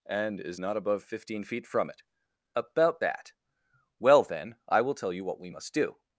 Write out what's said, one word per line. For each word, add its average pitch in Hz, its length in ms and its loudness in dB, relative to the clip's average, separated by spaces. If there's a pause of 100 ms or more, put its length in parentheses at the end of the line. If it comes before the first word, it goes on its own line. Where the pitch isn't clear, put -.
"And 104 340 -4
is 87 200 -10
not 95 200 -4
above 101 260 -2
fifteen 107 400 -10
feet 117 240 -8
from 95 220 -2
it?" - 140 -20 (520)
"About 160 460 0
that." - 340 -4 (680)
"Well, 131 240 8
then, 87 340 -8 (120)
I 110 140 4
will 135 120 0
tell 98 180 -4
you 92 120 -6
what 92 160 -6
we 90 100 -14
must - 240 -14
do. 139 240 0 (220)